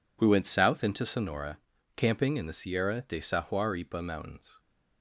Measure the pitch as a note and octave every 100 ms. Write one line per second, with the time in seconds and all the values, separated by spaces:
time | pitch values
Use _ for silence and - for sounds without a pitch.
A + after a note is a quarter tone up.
0 | _ _ A2 G2+ - - F#2+ D#3 G2+ G2
1 | - B2+ F#2 D2 D2 D2+ _ _ _ -
2 | A#2 A2 C3 D3 D#2+ - F2+ F2+ G2 A#2
3 | - E2 - F2 - G2+ G#2+ F2+ F2 F2
4 | F2 D#2 D#2 D2+ - - _ _ _ _